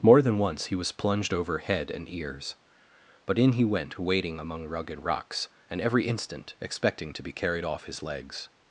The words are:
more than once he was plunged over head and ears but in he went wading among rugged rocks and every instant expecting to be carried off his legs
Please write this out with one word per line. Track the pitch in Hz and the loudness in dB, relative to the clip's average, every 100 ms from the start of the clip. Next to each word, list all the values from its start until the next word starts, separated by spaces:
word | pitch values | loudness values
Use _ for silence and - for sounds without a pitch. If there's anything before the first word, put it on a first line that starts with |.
more | 104 131 | 12 10
than | 131 104 | 8 2
once | 101 - - | 0 -2 -4
he | |
was | 95 87 | -4 -4
plunged | - 104 104 101 | -2 0 0 0
over | 90 85 80 | -2 -2 -4
head | - 90 71 | -2 -2 -2
and | 82 80 | -8 -8
ears | 87 73 69 - - _ _ _ - - - | -8 -8 -10 -12 -14 _ _ _ -20 -20 -14
but | - 98 | -2 4
in | 131 | 4
he | 120 | 6
went | 113 101 67 - | 2 2 -4 -4
wading | 90 95 85 78 | 0 0 0 -6
among | 80 82 78 | -8 -8 -6
rugged | 82 76 76 | -6 -6 -6
rocks | 80 65 - - - _ _ | -2 -2 -4 -8 -8 _ _
and | 87 | -2
every | 113 123 90 | 2 2 2
instant | 117 - 71 - - | -2 -4 -10 -12 -12
expecting | - - 107 - 78 | -10 0 0 0 -10
to | - | -8
be | 67 | -10
carried | - 92 85 | -4 -2 -2
off | 82 76 | -4 -6
his | - 76 | -8 -10
legs | 78 67 67 - - _ _ | -8 -8 -10 -14 -16 _ _